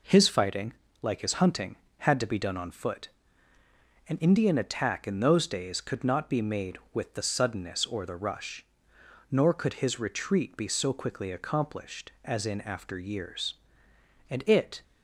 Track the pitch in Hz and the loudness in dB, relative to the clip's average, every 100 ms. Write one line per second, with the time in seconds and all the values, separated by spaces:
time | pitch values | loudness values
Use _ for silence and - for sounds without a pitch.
0 | - 190 196 - 98 98 110 - _ _ | 8 6 8 4 0 -2 -8 -10 _ _
1 | 113 98 98 - 185 175 98 - _ _ | -4 -2 -4 4 4 4 -8 -10 _ _
2 | - 139 113 107 101 92 87 - 123 101 | 2 2 0 -2 -2 -4 -8 -6 -6 -6
3 | - _ _ _ _ _ _ _ _ _ | -14 _ _ _ _ _ _ _ _ _
4 | - 160 160 196 214 147 104 - 131 92 | -10 0 4 6 6 2 0 -2 -2 -2
5 | - 98 127 170 - 95 92 92 - 123 | -4 0 4 4 2 -6 -6 -10 -6 -2
6 | 127 139 147 123 107 107 92 - _ 113 | 0 0 0 -2 0 -2 -4 -8 _ -8
7 | 92 - - - 123 107 85 - - 113 | -6 -6 -4 0 0 0 -8 -6 -4 -4
8 | 90 87 101 - - - _ _ _ _ | -6 -4 -6 -6 -10 -14 _ _ _ _
9 | - - _ 135 160 165 - - 131 - | -20 -20 _ 4 4 4 -2 -2 -2 -2
10 | 107 - - 196 127 - 107 - 135 131 | -4 -6 0 0 0 -6 -4 -2 -2 -2
11 | 123 - 98 90 - 151 147 - - - | -6 -6 -8 -6 -2 -2 -2 -6 -12 -16
12 | - _ - 117 107 101 104 95 - 92 | -16 _ -4 -2 -2 -4 -6 -8 -8 -10
13 | 92 104 87 - - - _ _ _ _ | -6 -6 -6 -6 -8 -8 _ _ _ _
14 | _ _ _ 135 208 208 - - _ _ | _ _ _ -4 4 4 4 -14 _ _